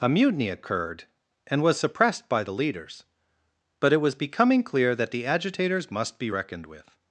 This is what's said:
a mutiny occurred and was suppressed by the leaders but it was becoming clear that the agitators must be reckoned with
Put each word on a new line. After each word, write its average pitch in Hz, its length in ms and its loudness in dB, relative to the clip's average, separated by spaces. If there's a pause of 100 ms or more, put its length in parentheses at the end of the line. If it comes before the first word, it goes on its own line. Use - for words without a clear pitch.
a 123 60 2
mutiny 160 400 2
occurred 85 540 -6 (420)
and 139 160 -2
was 156 180 2
suppressed - 520 0
by 113 120 0
the 95 120 -6
leaders 98 500 -6 (800)
but 143 100 4
it 156 60 4
was 147 180 0
becoming 240 480 2
clear 123 320 2
that 113 160 -2
the 120 140 -6
agitators 180 680 -2
must 107 260 -4
be 117 120 -4
reckoned 92 400 -6
with 78 300 -20 (140)